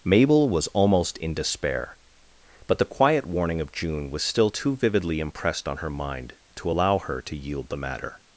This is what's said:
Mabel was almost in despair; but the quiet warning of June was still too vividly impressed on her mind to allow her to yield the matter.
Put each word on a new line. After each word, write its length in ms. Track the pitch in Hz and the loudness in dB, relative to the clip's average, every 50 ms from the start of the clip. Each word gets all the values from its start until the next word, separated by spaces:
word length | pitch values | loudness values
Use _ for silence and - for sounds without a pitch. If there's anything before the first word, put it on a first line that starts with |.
| _ | _
Mabel 460 | - 95 110 131 143 151 151 147 127 | 4 6 6 6 6 6 4 4 4
was 180 | 92 80 78 | 2 0 0
almost 500 | - - 104 98 101 101 90 82 - - - | 0 2 4 4 6 6 4 2 0 -6 -6
in 140 | - 82 78 | -6 -4 -4
despair; 640 | 78 76 - - - - 73 65 62 60 - - _ _ _ _ _ _ _ _ _ _ - - - - | -4 -4 -4 -4 -4 -4 -2 -2 -4 -6 -8 -14 _ _ _ _ _ _ _ _ _ _ -20 -20 -20 -2
but 120 | - 98 - | -2 2 2
the 60 | 98 | 2
quiet 400 | - - - 135 143 160 151 - | -2 2 2 2 2 2 0 -2
warning 360 | 85 87 87 87 82 82 82 | -2 -2 -2 0 0 -2 -2
of 100 | 78 71 | -4 -6
June 380 | - - 87 82 78 76 71 69 | -6 -6 -4 -4 -4 -4 -6 -6
was 140 | 67 76 - | -6 -4 -4
still 260 | - - 120 110 107 | -2 2 2 2 2
too 280 | - - - 143 135 | 2 -2 -2 -2 -2
vividly 440 | 127 - 113 101 101 87 82 80 78 | 0 0 2 2 2 0 0 -2 -2
impressed 480 | 78 76 - - - 85 76 - - 76 | -2 -4 -6 -4 -4 -4 -4 -2 -6 -6
on 100 | 71 76 | -6 -6
her 120 | 85 78 | -6 -6
mind 440 | 71 71 71 69 67 65 62 - - _ _ _ _ | -6 -6 -6 -6 -6 -8 -10 -14 -18 _ _ _ _
to 140 | - - 85 | -6 -4 -2
allow 300 | 82 85 90 98 101 95 | 0 2 4 4 2 2
her 220 | - - 69 64 | 0 -4 -8 -6
to 140 | - - 80 | -6 -8 -10
yield 320 | 73 67 69 71 69 65 - | -8 -8 -6 -6 -8 -6 -8
the 80 | 73 | -8
matter. 440 | 71 67 67 65 55 62 62 - - _ _ _ | -6 -6 -6 -8 -8 -10 -12 -12 -16 _ _ _